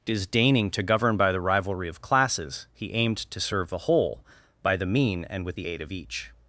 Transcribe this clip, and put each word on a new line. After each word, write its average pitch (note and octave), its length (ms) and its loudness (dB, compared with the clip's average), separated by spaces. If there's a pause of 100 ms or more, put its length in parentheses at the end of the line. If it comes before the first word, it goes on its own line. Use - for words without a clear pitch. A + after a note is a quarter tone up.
Disdaining A2+ 680 2
to - 100 -2
govern A2 340 2
by F#2+ 160 4
the F#2 80 0
rivalry F#2 480 0
of D#2+ 140 -10
classes, B2+ 720 0
he - 200 -10
aimed A2+ 240 0
to - 220 -10
serve F#2+ 320 -2
the F2+ 100 -4
whole, G#2+ 440 0 (380)
by F#2+ 140 2
the F#2 100 -2
mean F#2+ 400 0
and F#2 180 -8
with F2 140 -8
the F2+ 120 -8
aid E2+ 160 -8
of D#2 100 -10
each. - 400 -10 (180)